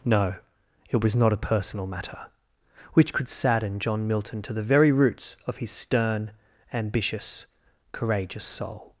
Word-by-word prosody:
No: 100 -5 +2 0.5
it 115 - 0
was 110 +1 +2
not 115 -2 +4
a - - -1
personal 105 -2 -2
matter 95 -1 -9 0.7
which 160 -1 +5
could 135 -4 -2
sadden 110 -5 +3
John 110 +1 -2
Milton 110 0 -3
to 110 - -8
the 110 0 -4
very 145 +6 +6
roots 135 -4 +1
of - - -5
his - - -4
stern, 110 -3 0 0.4
ambitious, 110 -2 -2 0.4
courageous 105 -5 -3
soul. - - -1
110 Hz, 145 wpm, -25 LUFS, 105-120 Hz, 0.7 s, very